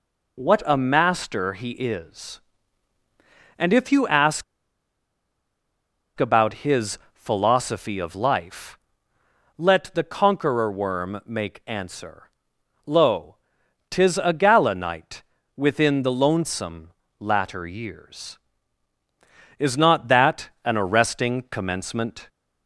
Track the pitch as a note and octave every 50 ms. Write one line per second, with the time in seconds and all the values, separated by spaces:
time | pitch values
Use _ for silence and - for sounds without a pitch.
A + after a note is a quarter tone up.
0 | _ _ _ _ _ _ _ - B2+ D#3 G3+ G#3 - D3+ D3 C3+ C3 B2+ C#3 D3+
1 | E3+ F3+ F3+ - - - - G#2+ F#2 F#2+ F#2+ F#2 B2 A#2+ - - C3 B2 G#2+ F2
2 | E2 D#2+ _ - - - - - _ _ _ _ _ _ _ _ _ _ _ _
3 | _ _ _ _ _ _ _ _ _ _ _ - E3 F3 G#3 B3+ B3 - C#4 C#4
4 | B3+ - D3+ D3 C#3+ D#3 D3+ - - _ _ _ _ _ _ _ _ _ _ _
5 | _ _ _ _ _ _ _ _ _ _ _ _ _ _ _ _ _ _ _ _
6 | _ _ _ - C#3 A2+ A#2 A2+ A2 G#2+ - - - C#3+ C#3+ B2+ A2 G#2 - -
7 | _ _ _ _ _ - A2 G2 G2+ G#2+ B2 B2+ - - A#2 F#2+ - A2+ G2+ F#2+
8 | F2 E2 E2 F#2+ A2 C#3 C3 F2+ E2+ F2+ - - - - - _ _ _ _ _
9 | _ _ _ _ _ _ _ _ _ _ _ - D#3+ F#3 F#3+ F#3 - - - E3
10 | D#3+ _ - - G#3 G3+ - - - D3+ B2 A#2 A2 G#2+ G2 G2 G2+ F#2+ F#2 F2+
11 | F2+ F#2 G2+ G2+ _ - A#2 A2 G#2 G2 _ - _ - A2+ G2+ F#2 F2 - -
12 | - E2 D#2 - - _ _ _ _ _ _ _ _ _ _ _ _ - D3 E3+
13 | D#3+ B2+ G#2 E2+ D2 D#2+ _ _ _ _ _ _ _ _ _ _ _ _ - F3+
14 | F#3 F#3 E3 F#3+ E3 F3 E3+ D3 G3 G3+ A3+ A3 D#3 A2 G2 F2+ F2+ E2+ E2+ D#2+
15 | - _ - - _ _ _ _ _ _ _ - C#3 C#3+ C3 - D3+ D3 C#3+ C#3
16 | B2+ C3 B2+ B2+ C#3 D3 D#3+ E3+ D#3+ - - - G#2 E2+ E2 E2 D#2+ E2+ _ _
17 | _ _ _ _ G#2 G#2 G#2+ G2+ F#2+ - - F#2 F2 F2 F2+ G#2+ A#2 G#2 E2 D#2+
18 | - _ - - - - - _ _ _ _ _ _ _ _ _ _ _ _ _
19 | _ _ _ _ _ _ _ - - _ _ _ C#3+ C#3+ A#2+ C#3+ D#3+ E3 E3 D3
20 | B2 A#2 C3 B2 C3 D3+ E3 - - - _ _ _ B2 A2+ G#2+ G2 F2+ G2+ A2+
21 | A#2 - - - B2+ A#2+ B2 B2+ B2 _ - A2+ F#2+ F#2 F2+ F#2+ - - - A#2
22 | A2+ A#2 - - - _ _ _ _ _ _ _ _